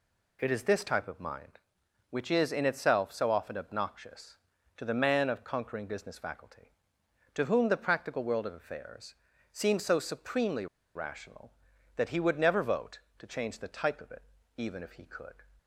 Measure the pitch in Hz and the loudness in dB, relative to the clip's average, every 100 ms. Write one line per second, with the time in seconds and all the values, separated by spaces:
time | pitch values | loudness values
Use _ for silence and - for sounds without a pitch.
0 | _ _ _ _ 131 123 - 202 - 110 | _ _ _ _ -2 0 2 2 2 0
1 | - 82 87 69 80 - _ _ _ _ | 0 -10 -8 -8 -12 -20 _ _ _ _
2 | _ 123 123 170 147 127 139 127 147 110 | _ -6 0 2 2 2 0 4 4 6
3 | 95 - 117 107 - 104 87 104 98 - | 2 0 2 2 0 -10 -4 -2 -4 -6
4 | - - - - _ _ _ - 113 117 | -18 -18 -20 -20 _ _ _ -8 -2 2
5 | 139 139 135 117 - 131 113 110 101 104 | 4 4 2 0 -2 -4 -4 -8 -6 -8
6 | - - 85 73 - - - _ _ _ | -8 -10 -8 -10 -14 -20 -20 _ _ _
7 | _ _ _ - 139 233 233 185 - 170 | _ _ _ -2 4 4 4 2 2 0
8 | - 139 120 113 104 85 - 80 - - | 0 -4 0 0 0 -8 -10 -10 -10 -16
9 | - _ _ _ _ - 208 202 - 165 | -18 _ _ _ _ 0 2 2 4 2
10 | - 151 - 254 226 131 92 _ _ - | 2 -8 -2 0 0 0 -4 _ _ -8
11 | 76 73 - 50 - _ _ _ _ - | -8 -8 -16 -18 -20 _ _ _ _ -4
12 | 117 165 170 151 160 196 127 85 55 - | -2 2 0 4 4 4 2 0 -2 -18
13 | _ _ - - 113 - - - 151 147 | _ _ -10 -4 -4 -6 -12 -2 -2 -2
14 | - - - _ _ - 113 92 87 - | -14 -16 -18 _ _ -6 -6 -6 -12 -14
15 | 92 - - - - - | -16 -14 -14 -18 -20 -20